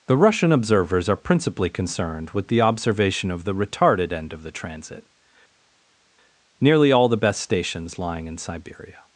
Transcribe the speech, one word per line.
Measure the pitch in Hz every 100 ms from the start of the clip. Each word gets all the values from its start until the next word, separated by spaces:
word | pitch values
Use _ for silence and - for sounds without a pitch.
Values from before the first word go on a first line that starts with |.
| -
The | 131
Russian | 214 214 170
observers | 147 107 104 87 92 90
are |
principally | 98 - 175 - 90 90
concerned | - 90 - 85 80 80
with | 101 92
the | 117
observation | 110 113 - 101 98 - 95
of | 87
the | 90
retarded | 98 101 - 175 101 87
end | 85 78
of | 78
the | 80
transit, | - 82 80 76 - _ _ _ _ _ _ _ _ _ _ _ _ _ _ _ _
nearly | 135 156 143
all | 127 123
the |
best | 110 107 101
stations | - 95 85 87 82 -
lying | 87 82
in | 80 82
Siberia. | - 82 80 - - - _